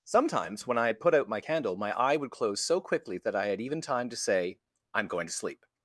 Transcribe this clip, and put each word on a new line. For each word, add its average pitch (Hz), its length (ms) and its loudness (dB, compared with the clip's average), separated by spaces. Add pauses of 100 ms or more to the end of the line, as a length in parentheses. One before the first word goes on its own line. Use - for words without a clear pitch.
Sometimes, 107 640 0
when 120 100 2
I 117 120 4
had 113 120 0
put 165 160 4
out 131 140 4
my 104 120 -2
candle, 117 380 -2
my 104 160 -2
eye 131 240 4
would 139 140 -4
close 104 320 -2
so 175 180 2
quickly 127 380 -4
that 101 180 -2
I 101 120 0
had 98 120 0
even 143 220 -4
time 123 280 -2
to 117 60 -8
say 92 440 0 (340)
"I'm 104 140 -2
going 85 180 -2
to 85 80 -10
sleep." - 320 -8 (180)